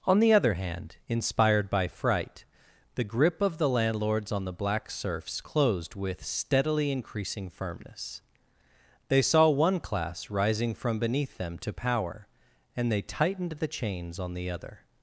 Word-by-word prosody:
On 185 +2 +6
the 225 0 +7
other 120 - +6
hand, 90 0 -6
inspired 110 -3 +3
by 95 -3 +1
fright, - - -2 0.5
the 125 - 0
grip 140 - +2
of 195 -5 +1
the 150 -4 +3
landlords 110 -3 0
on 100 -2 -2
the 95 - -5
black 100 +4 -2
serfs - - -4
closed 110 - 0
with 95 -3 -5
steadily 150 +2 +1
increasing 105 -6 -5
firmness. 85 -1 -8 0.9
They 135 0 +6
saw 160 +3 +7
one 160 +5 +3
class 85 +4 -5
rising 110 +3 +1
from 115 -3 -2
beneath 130 +5 -1
them 85 -2 -6
to 105 -3 -5
power, 115 -4 -2 0.5
and 120 -2 +1
they 105 - +1
tightened 175 - -1
the 155 0 -3
chains 90 - -5
on 90 -1 -5
the 90 0 -5
other. 85 -1 -9
110 Hz, 155 wpm, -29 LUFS, 95-140 Hz, 0.9 s, the